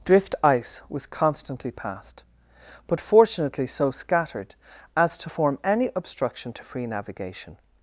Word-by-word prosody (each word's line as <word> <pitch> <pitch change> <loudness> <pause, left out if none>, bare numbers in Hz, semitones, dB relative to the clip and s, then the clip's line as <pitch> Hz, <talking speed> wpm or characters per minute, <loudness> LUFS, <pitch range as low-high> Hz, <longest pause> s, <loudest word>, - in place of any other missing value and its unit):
Drift 195 +1 +5
ice 130 -6 +3
was 140 -2 -5
constantly 145 -5 -2
passed, 100 -5 -10 0.6
but 170 - 0
fortunately 180 - +4
so 140 +1 +2
scattered 155 - -1 0.4
as 170 0 +5
to - - -4
form 150 -4 0
any 215 +7 +2
obstruction 175 -8 -4
to - - -11
free 125 -3 -8
navigation. 100 -3 -9
145 Hz, 130 wpm, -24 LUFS, 125-170 Hz, 0.6 s, Drift